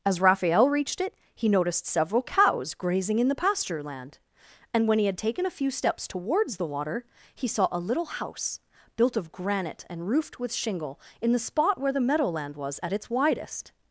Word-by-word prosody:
As 195 -3 +1
Raphael 190 +3 +6
reached 290 +2 0
it, 375 +1 -2 0.2
he 225 - 0
noticed 180 -4 +2
several 170 +9 +1
cows 395 +10 +3
grazing 190 +4 0
in 245 - +4
the 280 - +2
pasture 355 - 0
land; 140 -1 -11 0.6
and 225 -1 +3
when 220 0 +4
he 210 -2 +3
had 195 -2 -1
taken 225 - -1
a 375 - -1
few 275 -4 -1
steps 270 0 -1
towards 240 - -1
the 180 -1 -3
water, 150 +9 -4 0.3
he 250 - -3
saw 200 -3 +3
a 175 0 -3
little 250 - -1
house - - -5 0.3
built 240 +1 +3
of 165 -7 -4
granite 190 -2 -3
and 170 0 -8
roofed 290 +6 -1
with 245 -1 -3
shingle 165 - -4 0.2
in 235 +1 +2
the 245 - +3
spot 310 - +1
where 275 0 +2
the 275 - -1
meadowland 240 - 0
was 140 -1 -6
at 175 +2 -3
its 210 +3 -4
widest. 265 +6 -1
215 Hz, 200 wpm, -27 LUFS, 175-270 Hz, 0.6 s, Raphael